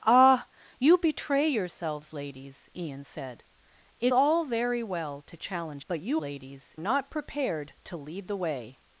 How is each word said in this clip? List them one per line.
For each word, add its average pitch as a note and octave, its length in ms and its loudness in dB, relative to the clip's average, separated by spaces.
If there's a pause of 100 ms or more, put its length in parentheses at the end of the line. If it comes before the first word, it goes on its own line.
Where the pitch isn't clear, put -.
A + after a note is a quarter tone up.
"Ah, B3+ 440 8 (300)
you D#4+ 200 6
betray D4+ 500 2
yourselves, E3+ 640 -2
ladies!" C#3 640 -10
Ian C#3+ 280 -6
said. C3 400 -10 (560)
"It B3+ 140 2
all D4 340 4
very A#3+ 360 0
well D#3+ 460 -4
to - 100 -14
challenge D#3+ 500 -6
but E3+ 120 -2
you B3+ 220 -2
ladies C#3 560 -10
not A#3 340 -2
prepared A3+ 640 -4 (120)
to F3 120 -8
lead D#3+ 300 -8
the G3+ 80 -2
way!" C#3 440 -4 (220)